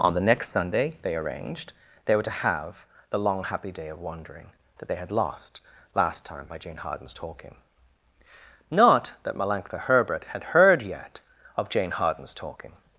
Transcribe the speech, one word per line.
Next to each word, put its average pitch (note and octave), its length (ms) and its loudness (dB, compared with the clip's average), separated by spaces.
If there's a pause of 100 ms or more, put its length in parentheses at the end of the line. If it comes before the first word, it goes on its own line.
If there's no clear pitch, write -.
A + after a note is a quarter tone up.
On F2 140 4
the F2+ 60 2
next A2+ 280 4
Sunday A2 540 0
they E2+ 120 -2
arranged, - 580 -6 (320)
they A2 100 4
were G#2+ 80 0
to - 180 -6
have E2+ 460 -2 (240)
the G#2 80 -2
long G2 260 0
happy G2 300 -6
day D#2+ 160 -10
of D#2 100 -12
wandering E2 520 -12 (280)
that - 120 -12
they F2 80 -2
had F2+ 140 -12
lost - 520 -4 (320)
last E2+ 280 0
time D2 240 -12
by D#2+ 120 -12
Jane E2 180 -12
Harden's C#2+ 380 -10
talking. - 420 -14 (1120)
Not F3+ 440 6 (100)
that - 140 -6
Melanctha G2 420 -2
Herbert A2+ 540 2
had - 180 -10
heard F3 320 8
yet E2+ 380 -10 (360)
of F2 120 -2
Jane F#2 240 0
Harden's D#2+ 420 -2
talking. - 380 -12 (260)